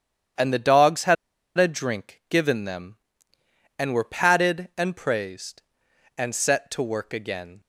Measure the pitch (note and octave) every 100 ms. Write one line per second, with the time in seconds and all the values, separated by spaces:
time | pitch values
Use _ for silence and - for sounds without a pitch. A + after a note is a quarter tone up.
0 | _ _ _ - C3 B2+ B2+ C#3 D3+ D#3+
1 | - E3+ _ _ _ F3 F3+ D3+ C3 G#2
2 | - _ _ E3 D3 A#2 G2+ F2+ F2+ G#2+
3 | _ _ _ _ _ _ _ - C#3 A#2+
4 | A2 - F3+ F3 F3+ E3+ F3+ - F3+ F3+
5 | - A2 G2 F#2 - - _ _ _ _
6 | _ - B2 A2+ - C#3 - - A#2+ G#2+
7 | - A2+ G#2 F#2 F2 F#2+